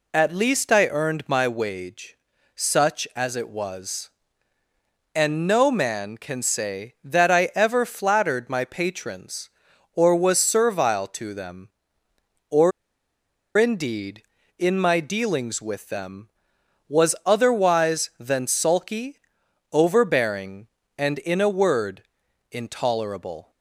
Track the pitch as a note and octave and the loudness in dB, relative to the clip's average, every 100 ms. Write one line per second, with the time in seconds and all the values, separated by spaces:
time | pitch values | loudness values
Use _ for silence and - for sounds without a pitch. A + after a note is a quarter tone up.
0 | _ D#3+ D#3 F3 A#3+ C4+ - G#3+ E3+ D3 | _ 0 2 2 0 0 2 4 4 0
1 | D#3 D#3 - C3+ B2+ A#2 G#2+ F#2 F2+ - | -2 -2 -2 0 0 0 -4 -4 -10 -14
2 | - _ _ _ _ - - D#3+ D3+ - | -20 _ _ _ _ -8 0 2 2 0
3 | - - B2+ A#2+ A#2 G#2+ G2+ F#2+ F#2+ - | -10 -6 -4 -4 -8 -6 -8 -8 -10 -10
4 | - _ _ _ _ _ _ _ _ _ | -12 _ _ _ _ _ _ _ _ _
5 | _ D#3 D3+ D#3 E3+ A3 C#4 A#3 B2+ G#2+ | _ -2 0 0 2 4 4 2 -2 -2
6 | G2+ A2+ - B2+ A#2+ - G#2 G2 A2+ _ | -8 -12 -10 -6 -4 -2 -4 -6 -10 _
7 | C#3+ E3 F3 F3 F3+ F#3 A3 B3 A#3+ - | -2 2 4 4 2 0 0 0 -4 -4
8 | G3 G#3 F#3 B2+ A#2+ B2+ B2+ - F3 F3+ | 0 2 0 -4 -4 -6 -4 -4 -6 -6
9 | A#2+ F#2 F#2+ - - _ _ _ _ - | -12 -12 -12 -14 -14 _ _ _ _ 4
10 | E3+ F3 F#3 F#3 - A3 A#3 F#3 B2 G#2 | 4 6 4 2 2 2 2 2 0 0
11 | G2 - G#2+ G2+ F#2 F#2 F#2+ _ _ _ | -4 -10 -10 -10 -10 -14 -20 _ _ _
12 | _ _ _ _ _ D3 E3+ - _ _ | _ _ _ _ _ 4 4 2 _ _
13 | _ _ _ _ _ G#3 A#3+ G#3 C#3 G#2+ | _ _ _ _ _ 2 2 0 -4 -6
14 | G2 G2+ _ _ _ _ F3+ F#3+ F#3 E3+ | -8 -12 _ _ _ _ 0 2 2 2
15 | D3 G#3 A#3 D3+ A#2 - G#2+ G2+ - G2+ | -2 -4 -2 -2 -4 -8 -6 -8 -8 -10
16 | F#2 G2 A2 _ _ _ _ _ _ D3 | -8 -14 -20 _ _ _ _ _ _ 2
17 | D#3+ - F#3 G#3 B3 A#3 F#3 E3+ D#3+ D#3+ | 2 2 2 4 4 4 2 4 2 0
18 | - _ A#2+ C3+ B2+ - D#3+ F3 - A3 | -6 _ -2 -2 0 0 2 0 -2 -10
19 | B3+ - _ _ _ _ _ D3+ E3+ A3 | -10 -14 _ _ _ _ _ 2 4 4
20 | A3 D3 A2+ G2+ F#2+ G2 G#2+ _ _ - | 2 0 0 -4 -10 -14 -20 _ _ -4
21 | C#3+ C#3+ E3 F3 G#3 F#3+ G3 B2+ G2+ F#2+ | -4 -2 -4 0 0 2 2 2 -2 -10
22 | _ _ _ _ _ A#2+ A#2 - B2+ A2+ | _ _ _ _ _ -12 -12 -4 -2 -2
23 | G#2 G2 F#2 D#2+ - _ | -4 -8 -10 -12 -16 _